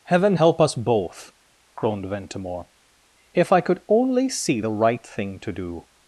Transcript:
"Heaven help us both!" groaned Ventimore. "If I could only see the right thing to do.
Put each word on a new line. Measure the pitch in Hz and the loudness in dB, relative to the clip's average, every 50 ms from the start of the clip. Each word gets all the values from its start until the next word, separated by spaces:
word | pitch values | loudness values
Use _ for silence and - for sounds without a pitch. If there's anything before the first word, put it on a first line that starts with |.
| _ | _
"Heaven | - 175 180 185 208 | 2 2 4 4 4
help | 190 156 156 170 165 - | 4 6 4 4 6 4
us | 160 139 - | 2 2 2
both!" | 127 107 117 120 107 90 82 - - - - _ _ _ _ _ _ _ _ _ | -2 0 2 2 2 0 -2 -10 -16 -20 -20 _ _ _ _ _ _ _ _ _
groaned | - - 110 107 101 95 | -4 -2 -2 -2 -2 -6
Ventimore. | 95 101 101 95 - - 101 95 90 90 87 85 _ _ _ _ _ _ _ _ _ _ _ _ _ _ | -8 -8 -8 -8 -12 -12 -10 -8 -8 -10 -10 -12 _ _ _ _ _ _ _ _ _ _ _ _ _ _
"If | 175 170 - | 0 2 4
I | 196 175 | 4 2
could | 170 - 139 - _ - | 4 0 -2 -2 _ 0
only | 208 226 254 262 254 247 262 254 | 2 2 2 2 0 0 0 -2
see | 262 - - - 143 | -4 -4 -2 -2 -2
the | 110 101 110 | -2 -2 -4
right | 107 104 110 113 123 120 - | 0 2 2 2 2 0 -8
thing | - - - 104 98 95 92 | -12 -8 -8 -8 -8 -8 -10
to | - 107 | -10 -10
do. | 87 98 92 87 85 82 - _ _ _ _ | -8 -8 -8 -8 -10 -12 -14 _ _ _ _